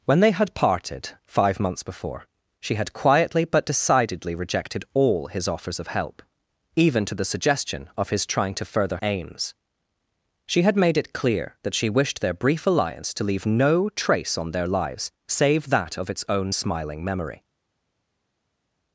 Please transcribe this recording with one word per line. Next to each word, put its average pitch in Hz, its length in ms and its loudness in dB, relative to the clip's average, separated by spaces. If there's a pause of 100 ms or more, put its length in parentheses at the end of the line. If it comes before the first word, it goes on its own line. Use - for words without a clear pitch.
When 143 140 4
they 214 120 8
had 190 240 0
parted, 87 560 0 (140)
five 101 340 2
months 95 240 -2
before, - 420 -10 (340)
she - 160 -4
had 104 180 -4
quietly 160 520 2
but 156 200 0
decidedly 113 680 0
rejected 90 520 -4 (100)
all 104 320 4
his 90 200 -4
offers 87 320 -4
of 85 80 -8
help, - 360 -6 (520)
even 135 300 4
to 101 100 -6
the 95 100 -2
suggestion 101 720 -2
of 98 140 -2
his 104 160 0
trying 98 300 -2
to - 100 -6
further 92 360 0
aims: 92 520 -6 (920)
she - 160 2
had 196 160 4
made 170 180 4
it 139 160 -2
clear 104 500 -2
that 98 120 -4
she 110 160 0
wished 131 320 0
their 92 100 0
brief 139 340 0
alliance 127 460 0
to - 120 -6
leave 98 220 -2
no 147 440 4
trace - 480 -2
on 82 140 -4
their 87 140 -2
lives 87 440 -2 (180)
save 151 400 2
that 107 300 0
of 92 120 -6
its - 200 -6
own 98 240 0
smiling 80 520 -4
memory. 90 380 -4 (1500)